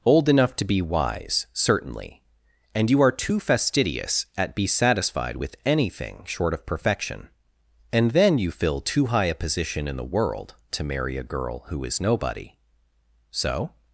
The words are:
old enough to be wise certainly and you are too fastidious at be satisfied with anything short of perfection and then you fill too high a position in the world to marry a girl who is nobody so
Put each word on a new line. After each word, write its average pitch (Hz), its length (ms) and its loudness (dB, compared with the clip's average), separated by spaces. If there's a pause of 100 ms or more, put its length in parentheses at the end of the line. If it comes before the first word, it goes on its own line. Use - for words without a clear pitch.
old 143 240 6
enough 135 280 4
to 101 100 -4
be 98 160 2
wise 76 720 -2
certainly - 680 -2 (500)
and 110 160 2
you 139 120 4
are 131 100 8
too 208 280 -2
fastidious 95 840 -2 (120)
at - 180 -2
be 104 100 0
satisfied 95 720 0
with 69 200 -8 (100)
anything 104 580 -2
short 82 300 -2
of - 120 -8
perfection - 640 -4 (640)
and 117 200 2
then 175 260 4
you 92 120 0
fill 76 300 0
too 143 260 0
high 113 200 2
a 82 80 0
position 78 540 -4
in 67 80 -4
the 62 80 -6
world 67 520 -4 (160)
to - 120 -6
marry 65 340 -4
a 65 60 -6
girl 64 440 -6
who 71 160 -4
is 62 160 -6
nobody 92 560 -2 (760)
so 76 420 -4 (220)